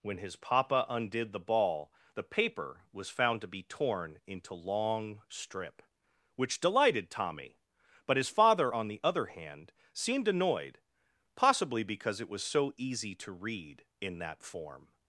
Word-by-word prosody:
When 100 -2 -6
his 90 -2 -9
papa 130 +5 +3
undid 115 -1 -3
the 105 - -6
ball, 110 -10 +1 0.2
the - - -5
paper - - -1
was - - -9
found 115 -3 +2
to - - -9
be 95 -2 -10
torn 80 -3 -3
into 95 -1 -11
long 105 +3 -3
strip, - - -9 0.5
which 130 -1 -1
delighted 230 - +5
Tommy; - - -6 0.5
but 135 -1 +3
his 135 -1 +2
father, 215 - +7
on 115 -2 -2
the 105 0 -8
other - - +2
hand, 80 +1 -15 0.2
seemed 250 0 0
annoyed, 185 -2 +1 0.6
possibly 255 - +4
because 105 +1 -4
it 115 - -8
was 100 -1 -5
so 140 -2 +1
easy 115 -7 -4
to 100 - -11
read 95 -4 -9
in 90 -3 -6
that 80 -2 -9
form. - - -12
110 Hz, 155 wpm, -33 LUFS, 95-130 Hz, 0.6 s, father